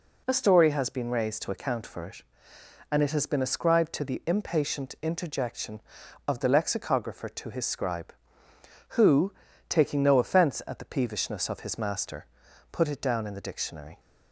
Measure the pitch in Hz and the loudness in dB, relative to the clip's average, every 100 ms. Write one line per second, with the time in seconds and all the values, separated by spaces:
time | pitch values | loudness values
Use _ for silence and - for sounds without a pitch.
0 | _ _ - 262 208 180 160 147 127 131 | _ _ -4 0 6 6 6 4 -2 -4
1 | 120 120 110 - - 95 - 117 - 92 | -2 -2 -2 -4 -6 -4 -4 -4 -6 -10
2 | 85 - _ _ - - - - - 147 | -10 -12 _ _ -20 -20 -20 -20 -4 0
3 | 147 151 - 139 131 - 170 165 165 - | 0 0 -2 -2 -2 0 2 2 0 -4
4 | 135 127 - 202 - 165 143 - 135 - | -4 -4 -2 -2 0 -2 -2 -6 -8 -6
5 | 156 165 165 - 120 - - 110 _ - | -6 -4 -6 -4 -4 -6 -10 -10 _ -20
6 | - - - 123 127 143 - 214 - 131 | -20 -8 -4 0 4 4 2 -6 0 0
7 | 110 - 113 - 113 110 - - 95 87 | 0 -8 -10 -8 -8 -6 -6 -4 -2 -2
8 | 82 _ _ _ _ _ - - _ - | -8 _ _ _ _ _ -20 -20 _ 4
9 | 202 139 196 _ _ _ _ 170 143 143 | 6 6 2 _ _ _ _ 2 2 4
10 | 143 135 117 185 156 - - - - - | 4 4 4 4 4 0 -10 -10 -6 -2
11 | 120 107 - 101 - 101 101 - 104 98 | -2 -2 -6 -4 -4 -6 -6 -4 -4 -4
12 | - 76 - _ _ - _ - 151 143 | -6 -10 -14 _ _ -20 _ -2 -2 0
13 | 135 117 107 98 98 - - 78 73 - | -2 -2 -4 -6 -10 -8 -10 -10 -14 -16
14 | _ _ _ | _ _ _